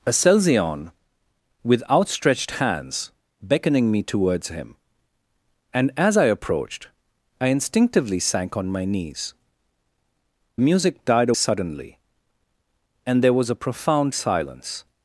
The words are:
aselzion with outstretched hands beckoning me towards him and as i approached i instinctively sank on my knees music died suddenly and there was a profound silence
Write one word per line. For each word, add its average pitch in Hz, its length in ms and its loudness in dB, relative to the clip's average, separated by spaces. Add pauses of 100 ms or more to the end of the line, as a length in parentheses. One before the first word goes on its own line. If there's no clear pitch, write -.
aselzion 117 840 2 (680)
with 120 240 2
outstretched - 680 0
hands 78 540 -4 (280)
beckoning 131 520 0
me 104 100 0
towards 92 460 -2
him 67 280 -12 (1000)
and 131 200 2
as 202 220 2
i 180 80 4
approached 87 640 -2 (520)
i 131 80 0
instinctively 139 720 0
sank 92 400 -4
on 95 140 -4
my 95 120 -4
knees 92 520 -6 (1200)
music 170 460 2
died 120 280 4
suddenly 82 680 -4 (1040)
and 127 180 2
there 127 100 6
was 123 180 0
a 120 40 0
profound 143 600 -2
silence 73 680 -4 (200)